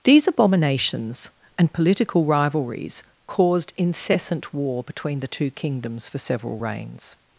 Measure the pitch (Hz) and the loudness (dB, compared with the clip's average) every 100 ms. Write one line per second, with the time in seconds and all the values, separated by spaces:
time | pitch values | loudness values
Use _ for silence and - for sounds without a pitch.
0 | - 302 370 - 208 185 151 135 - 117 | 8 6 6 4 4 4 2 2 -2 -2
1 | 113 120 - _ _ - 170 - 165 202 | -6 -6 -6 _ _ 0 0 4 2 2
2 | 226 175 151 147 147 151 123 117 - - | 2 2 2 2 2 0 -4 -6 -6 -6
3 | - _ - - 175 175 - - 175 170 | -8 _ -6 2 4 2 -2 -2 0 0
4 | - 175 - 170 - 143 139 123 - - | 0 0 0 -6 -6 -6 -4 -4 -8 -8
5 | 151 139 131 - 143 - 156 135 120 117 | -6 -6 -6 -4 -4 -2 -4 -4 -6 -8
6 | - - - - 113 110 113 107 113 117 | -8 -6 -2 -4 -4 -6 -6 -8 -10 -12
7 | - - _ | -12 -12 _